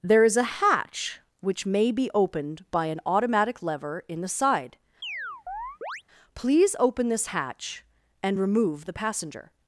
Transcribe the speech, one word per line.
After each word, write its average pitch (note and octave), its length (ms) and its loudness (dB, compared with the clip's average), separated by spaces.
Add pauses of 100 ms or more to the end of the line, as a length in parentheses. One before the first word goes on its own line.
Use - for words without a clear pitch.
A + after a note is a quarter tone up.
There A3 200 8
is A3+ 140 6
a B3 60 4
hatch - 760 0 (220)
which F#3 240 -4
may G#3 260 2
be A#3+ 220 -2
opened D#3+ 560 0
by E3 160 0
an D#3+ 200 -4
automatic A3 560 2
lever D#3 460 -6
in E3 120 -8
the F#3 80 -6
side. G3 480 0 (1600)
Please D#4+ 440 2
open B3 300 2
this A3+ 180 -2
hatch - 580 -8 (380)
and F#3+ 160 0
remove F#3+ 480 0
the F3 80 -10
passenger." G#3 580 -8 (160)